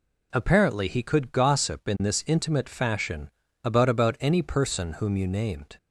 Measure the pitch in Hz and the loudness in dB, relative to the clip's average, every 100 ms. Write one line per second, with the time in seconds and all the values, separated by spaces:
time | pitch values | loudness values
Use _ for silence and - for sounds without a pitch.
0 | _ _ _ 127 - 185 185 104 95 131 | _ _ _ -4 4 4 4 2 -2 -2
1 | - 156 135 - 131 143 - 80 - 98 | 0 0 0 2 2 2 -2 -4 -4 -2
2 | 101 - - 160 156 147 - - 123 104 | 0 -2 0 0 0 -2 -2 -4 -2 -2
3 | - 82 73 _ _ _ 123 117 127 117 | -4 -8 -10 _ _ _ 0 4 4 4
4 | 117 117 139 175 165 - 135 - 85 80 | 0 2 0 0 0 -2 -2 -2 -6 -4
5 | 107 98 95 95 113 78 76 - _ | -2 0 0 -2 -4 -6 -12 -20 _